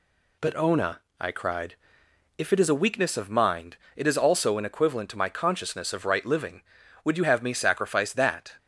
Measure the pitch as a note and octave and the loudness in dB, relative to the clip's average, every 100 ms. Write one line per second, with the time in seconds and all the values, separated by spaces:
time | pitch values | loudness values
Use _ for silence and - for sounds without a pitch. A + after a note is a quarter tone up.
0 | _ _ _ _ D#3 - D#3+ D#3 F2+ E2+ | _ _ _ _ -4 0 2 2 0 -4
1 | _ _ F2+ - F#2 F2 E2+ - _ _ | _ _ -8 -4 -4 -2 -6 -12 _ _
2 | _ _ _ - D#3 G3 E3+ C#3+ G#3+ - | _ _ _ -8 0 4 4 4 2 0
3 | F3 - G2 A2+ G#2+ E2+ E2+ - - - | -2 -2 -2 0 2 0 -10 -20 -20 -2
4 | D3 C3+ C#3 - A#2+ G#2+ G#2 - D#3 B2+ | 0 4 2 4 2 0 -4 0 0 0
5 | G2 G#2 F#2+ - E3+ F#3 F#2 F#2+ F2 G2 | -8 -4 -4 0 -2 -2 -6 -8 -8 -4
6 | G2 F#2+ A#2 D#3 G#2 F2 _ - - - | 0 0 2 -2 -2 -12 _ -20 -20 -4
7 | D3+ D#3+ D#3+ A#2+ B2 B2 G2+ F2+ G2+ G#2 | -2 0 2 2 2 0 0 0 0 -2
8 | G#2 B2+ C3 E2+ - - | -2 0 0 0 -16 -20